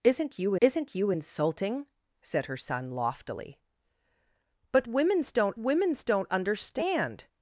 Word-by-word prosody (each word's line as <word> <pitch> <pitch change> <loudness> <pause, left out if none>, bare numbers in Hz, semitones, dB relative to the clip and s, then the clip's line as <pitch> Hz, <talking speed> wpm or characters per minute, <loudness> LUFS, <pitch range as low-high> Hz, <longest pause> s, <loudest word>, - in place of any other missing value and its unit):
"Isn't 260 +4 +3
you 190 +2 0
isn't 285 +2 +3
you 195 +2 +1
insulting," 175 - -1 0.4
said 150 -4 +1
her 130 -2 -6
son 130 0 -4
loftily. 125 - -6 1.1
"But 260 -2 +4
womens 305 - +2
don't 210 -3 +1
womens 300 - +1
don't 200 -6 0
understand!" 205 - 0
215 Hz, 120 wpm, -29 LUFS, 175-280 Hz, 1.1 s, But